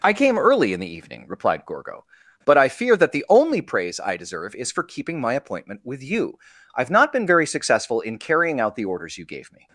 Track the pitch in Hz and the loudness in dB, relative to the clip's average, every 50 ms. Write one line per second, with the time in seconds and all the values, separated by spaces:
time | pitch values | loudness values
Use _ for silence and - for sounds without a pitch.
0 | - 196 208 208 277 269 240 208 147 220 277 240 143 101 92 87 95 85 82 82 | 2 0 2 4 2 2 2 4 4 4 4 4 2 0 0 -4 -6 -10 -12 -16
1 | - - - 57 64 - 98 _ - 104 82 78 _ - 80 71 - - - - | -16 -18 -18 -18 -14 -16 -14 _ 0 0 0 0 _ -12 -12 -12 -12 -14 -16 -18
2 | _ _ _ _ _ _ _ _ _ - 143 143 135 131 - - 233 247 233 170 | _ _ _ _ _ _ _ _ _ 4 6 6 6 4 0 -2 2 2 4 4
3 | 170 151 - 143 - - 196 247 311 330 294 185 - - - 104 90 87 85 - | 4 2 2 -6 2 6 6 6 6 4 0 -4 -4 -2 -4 -2 -2 -2 -6 -6
4 | - 98 92 87 90 85 90 80 87 104 - - 123 - - 175 170 - - 147 | -6 -6 -6 -6 -8 -12 -10 -10 -10 -12 -12 -10 -10 -6 -6 -6 -6 -6 -10 -10
5 | 135 - 170 156 127 113 123 139 _ - 101 85 - - 101 104 _ 120 135 135 | -10 -8 -8 -4 -2 -2 -2 -4 _ -6 -10 -10 -10 -14 -18 -16 _ -14 -14 -14
6 | 131 135 202 233 139 76 - _ _ _ _ _ _ _ _ 120 127 123 180 220 | -8 -6 -4 -4 -4 -4 -8 _ _ _ _ _ _ _ _ -6 -4 2 4 2
7 | 285 - - 254 214 180 180 170 147 - - 147 - - 123 107 - - 117 113 | 2 4 0 -2 2 4 4 2 2 0 -4 -6 0 2 2 0 2 -2 -4 -4
8 | - 113 113 110 - - 160 160 170 165 151 127 113 107 104 - 107 95 90 85 | -4 -6 -10 -10 -4 -2 0 0 0 0 0 0 -2 -2 -2 -4 -6 -4 -6 -6
9 | 82 82 - - 82 - - 67 - - _ _ _ _ | -8 -12 -14 -16 -16 -14 -14 -16 -16 -18 _ _ _ _